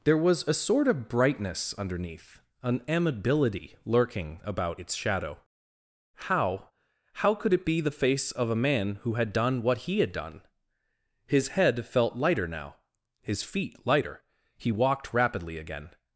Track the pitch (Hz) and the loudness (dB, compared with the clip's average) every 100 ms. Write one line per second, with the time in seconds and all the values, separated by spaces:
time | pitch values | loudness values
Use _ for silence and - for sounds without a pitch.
0 | - 156 170 170 - 147 - 254 277 156 | 4 4 4 2 0 -2 2 2 4 0
1 | 110 120 131 139 98 85 - - 98 90 | -2 2 2 2 -6 -6 -8 -6 -4 -4
2 | 87 82 - - _ _ 123 123 - 165 | -6 -10 -20 -20 _ _ -2 -2 0 0
3 | 170 113 101 151 127 92 78 - 110 117 | 0 0 0 4 2 0 -12 -14 2 4
4 | 120 104 78 80 104 95 87 85 87 - | 4 -2 -8 -8 -6 -4 -4 -4 -8 -4
5 | 110 95 80 76 _ _ _ _ _ _ | -2 -2 -4 -10 _ _ _ _ _ _
6 | _ - - 180 104 98 - _ _ _ | _ -16 -4 0 0 -2 -10 _ _ _
7 | _ - 208 214 220 180 170 165 147 - | _ 0 0 2 0 0 2 0 -2 0
8 | 131 135 - - 117 113 135 131 98 98 | 0 2 -2 -4 0 2 2 0 -2 -4
9 | 120 110 110 110 120 131 113 123 - 208 | -2 0 0 0 0 0 0 -2 -2 -2
10 | 123 85 80 - _ _ _ _ _ _ | 0 -2 -10 -14 _ _ _ _ _ _
11 | _ _ _ 139 131 190 170 120 110 127 | _ _ _ 0 2 2 2 2 -2 2
12 | 117 120 156 139 87 80 71 - _ _ | 2 0 0 0 -2 -6 -10 -16 _ _
13 | _ _ - 101 - 196 180 - 120 147 | _ _ -6 -6 -4 -6 -6 -6 0 0
14 | 73 67 _ _ _ _ 117 107 131 135 | 0 -12 _ _ _ _ -2 2 2 0
15 | - 120 120 104 82 80 78 76 73 _ | -2 0 0 0 -8 -10 -8 -12 -12 _
16 | _ | _